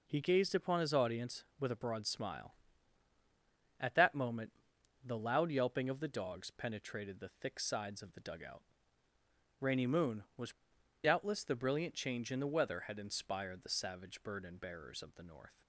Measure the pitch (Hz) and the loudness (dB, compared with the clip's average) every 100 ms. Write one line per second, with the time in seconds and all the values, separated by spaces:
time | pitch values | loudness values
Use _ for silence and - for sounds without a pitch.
0 | _ 147 143 185 196 185 - 175 156 143 | _ -2 4 4 6 2 2 2 4 6
1 | 120 117 120 - - _ 135 117 123 110 | 4 2 -4 -8 -14 _ -2 0 -2 -2
2 | 107 - 104 71 50 - _ _ _ _ | -4 -4 -4 -4 -10 -18 _ _ _ _
3 | _ _ _ _ _ _ _ _ 127 - | _ _ _ _ _ _ _ _ 0 6
4 | 175 147 123 117 110 _ _ _ _ _ | 6 6 0 -2 -6 _ _ _ _ _
5 | 123 113 113 135 170 139 123 - 131 135 | -6 -2 2 2 4 4 2 2 -2 -2
6 | 151 120 92 90 - - 120 107 - 110 | -4 -4 -4 -6 -10 -8 -6 -6 -6 -6
7 | 101 95 92 _ - - - 117 104 101 | -6 -8 -12 _ -8 -4 -2 -2 -2 -8
8 | 98 92 90 82 78 - _ _ _ _ | -12 -12 -10 -8 -10 -14 _ _ _ _
9 | _ _ _ _ _ _ 135 131 123 160 | _ _ _ _ _ _ 2 4 4 4
10 | 147 107 101 - 120 - _ _ _ _ | 4 0 -8 -8 -8 -10 _ _ _ _
11 | 151 170 202 208 - 127 131 147 165 - | 4 4 2 -4 0 0 2 2 0 -2
12 | 135 123 113 131 143 160 135 87 - 104 | -2 -2 -2 -2 2 2 2 0 -4 -6
13 | 104 - - 95 95 90 - - 98 92 | -4 -6 -2 -2 -2 -8 -4 -2 -2 -6
14 | 95 - - 101 90 90 92 85 69 64 | -10 -10 -6 -6 -6 -8 -8 -8 -10 -12
15 | 76 - 85 73 - - | -12 -14 -16 -14 -18 -20